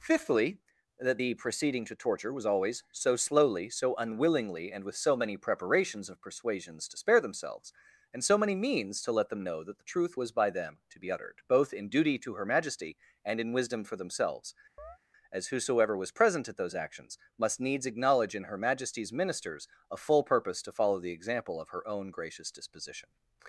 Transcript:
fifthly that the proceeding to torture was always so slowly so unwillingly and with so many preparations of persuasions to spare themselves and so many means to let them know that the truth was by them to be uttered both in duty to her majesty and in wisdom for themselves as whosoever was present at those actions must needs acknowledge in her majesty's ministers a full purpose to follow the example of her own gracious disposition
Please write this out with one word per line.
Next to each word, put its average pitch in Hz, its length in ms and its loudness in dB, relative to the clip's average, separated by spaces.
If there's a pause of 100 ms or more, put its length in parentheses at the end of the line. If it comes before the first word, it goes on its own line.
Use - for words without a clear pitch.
fifthly 165 540 4 (400)
that 127 220 0
the 123 180 0
proceeding 127 500 0
to 107 100 -10
torture 113 380 -2
was 120 140 -4
always 101 460 2
so 123 240 2
slowly 120 520 4
so 127 280 0
unwillingly 110 760 0
and 98 140 -10
with 98 100 -6
so 143 220 4
many 107 220 -4
preparations 107 720 0
of 90 100 -18
persuasions 90 680 -6
to - 120 -16
spare 226 200 6
themselves - 540 -4 (400)
and 131 100 -6
so 208 140 6
many 208 180 2
means 190 460 -2
to 120 100 -2
let 110 200 2
them 104 120 -4
know 82 200 -4
that 98 160 -12
the - 100 -18
truth 175 300 -2
was 120 160 -4
by 107 180 4
them 82 280 -6 (120)
to - 80 -20
be 92 140 -6
uttered - 340 -8
both 135 260 4
in 101 160 -8
duty 139 300 2
to 117 160 -8
her 98 100 -6
majesty 123 520 -2 (280)
and 113 160 -2
in 117 120 -2
wisdom 120 320 -2
for 107 120 -8
themselves 90 560 -4 (800)
as - 180 -6
whosoever 117 460 2
was 92 160 -4
present 175 380 2
at 107 80 -12
those 90 180 -4
actions 78 440 -8 (180)
must 110 240 0
needs 135 240 -2
acknowledge 123 500 2
in 98 100 -6
her 98 120 -8
majesty's 117 560 -2
ministers 127 560 -4 (220)
a - 80 -8
full 147 260 4
purpose 104 380 0
to 98 100 -12
follow 101 280 2
the 87 120 -6
example 92 480 -4
of 80 80 -12
her 90 180 -10
own 101 240 -6
gracious 82 400 -10
disposition - 600 -16 (400)